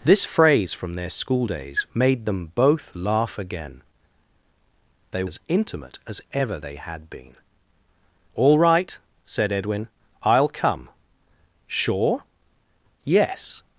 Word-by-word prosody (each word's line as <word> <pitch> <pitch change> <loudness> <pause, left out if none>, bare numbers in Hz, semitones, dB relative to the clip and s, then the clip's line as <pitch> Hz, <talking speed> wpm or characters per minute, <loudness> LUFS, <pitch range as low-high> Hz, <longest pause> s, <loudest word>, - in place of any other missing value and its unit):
This 195 +5 +6
phrase 150 - +5
from 85 -1 -7
their 90 +1 -6
school 125 - +1
days 70 - -3
made 130 -1 +2
them 90 -6 -4
both 145 +5 +3
laugh 110 +5 -1
again. 80 -9 -9 1.3
They 95 0 -3
as 95 - -7
intimate 170 - -2
as - - -4
ever 130 - -2
they 70 -1 -10
had 80 +1 -11
been. 65 -3 -16 1.0
"All 145 +5 +6
right," 170 +2 +4 0.3
said 105 -1 -1
Edwin. 105 +2 -3 0.3
"I'll - - +5
come." - - -2 0.8
"Sure?" - - 0 0.8
"Yes." - - +1
105 Hz, 115 wpm, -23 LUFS, 85-135 Hz, 1.3 s, This